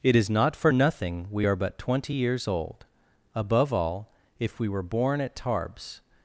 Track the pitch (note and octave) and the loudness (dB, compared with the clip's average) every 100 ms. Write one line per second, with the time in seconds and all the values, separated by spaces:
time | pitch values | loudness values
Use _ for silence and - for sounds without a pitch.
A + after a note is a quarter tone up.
0 | C3+ A#2+ G2+ G#2+ C3+ - D#3+ C3 C#3+ - | 6 4 4 2 2 2 2 4 2 2
1 | F2+ E2+ F#2 G#2 G2+ F#2+ F#2+ - - C3 | -6 -6 -6 0 0 2 -2 -4 -4 -2
2 | - C#3+ B2 B2 - F2+ D#2+ - - _ | -2 -2 -2 -2 -2 -4 -4 -12 -20 _
3 | _ _ _ A2 G2+ A#2 C#3+ G#2+ E2 F#2 | _ _ _ -8 2 2 4 0 0 -4
4 | G#2+ _ _ _ A2+ - A2 G2 F2+ A2 | -12 _ _ _ -6 -2 -2 -2 -4 -2
5 | C3 C#3+ C3+ - B2+ G#2 E2 - - - | 0 -2 -4 -6 -4 -2 -4 -12 -18 -20
6 | _ _ | _ _